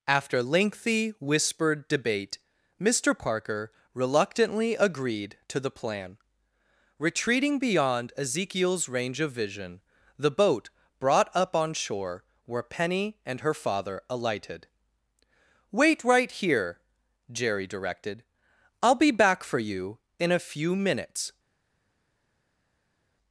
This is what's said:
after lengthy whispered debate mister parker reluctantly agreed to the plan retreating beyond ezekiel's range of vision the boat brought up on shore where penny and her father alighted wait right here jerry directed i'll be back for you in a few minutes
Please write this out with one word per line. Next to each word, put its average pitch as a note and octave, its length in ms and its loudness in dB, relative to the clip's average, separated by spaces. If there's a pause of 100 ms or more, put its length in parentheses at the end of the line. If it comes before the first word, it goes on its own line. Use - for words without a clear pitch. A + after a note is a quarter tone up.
after C#3 340 2
lengthy G#3 680 0 (100)
whispered D3+ 680 0
debate A2+ 520 -2 (400)
mister A#3+ 340 2
parker A2 580 -4 (220)
reluctantly G3 800 2
agreed C3 640 -2 (120)
to D3 100 -4
the C3 120 -4
plan G2+ 460 -8 (800)
retreating B3+ 640 0
beyond C3+ 580 2
ezekiel's F3+ 720 0
range B2+ 300 -2
of D#3 120 0
vision G2 500 -6 (360)
the C#3+ 140 2
boat D3+ 380 2 (300)
brought D3+ 360 4
up F3+ 200 0
on D#3+ 180 0
shore F#2+ 500 -6 (220)
where A#2+ 180 -4
penny F#3 600 -4
and B2+ 160 -6
her D#3 120 0
father G2 560 -4
alighted A2 580 -6 (1040)
wait D4 340 2
right B3 280 4
here A2 480 0 (500)
jerry A2 380 -2
directed G2 560 -8 (580)
i'll B3 140 6
be D4 160 4
back G3 320 2
for C3+ 160 -2
you G2+ 380 -6 (200)
in E3+ 140 0
a F3 80 2
few E3 360 -4
minutes E3 580 -4 (2000)